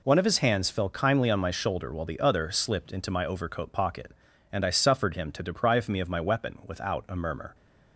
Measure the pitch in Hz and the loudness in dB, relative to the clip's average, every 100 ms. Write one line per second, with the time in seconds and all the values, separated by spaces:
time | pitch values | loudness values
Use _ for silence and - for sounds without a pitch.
0 | 135 156 202 - 131 98 92 - 98 - | 6 4 4 2 4 2 0 0 -2 0
1 | 135 139 120 101 90 87 113 90 64 78 | 2 4 4 2 0 0 -2 -2 -4 -6
2 | 80 80 143 95 78 - - 95 - 92 | -6 0 2 2 -2 -4 0 -2 -2 -8
3 | 92 90 82 90 85 - 80 - 95 67 | -4 -2 -2 -4 -6 -6 -4 0 -2 -2
4 | - - _ _ _ 101 92 - 139 131 | -14 -20 _ _ _ -2 0 4 4 4
5 | 98 82 80 - 90 82 117 120 107 98 | 0 -2 -8 -6 -8 0 2 2 0 -2
6 | 87 87 82 113 - - - 85 98 80 | -2 -2 0 -2 -4 -10 -12 -8 -4 -6
7 | - 90 85 67 - - _ _ _ | -6 -4 -4 -6 -10 -18 _ _ _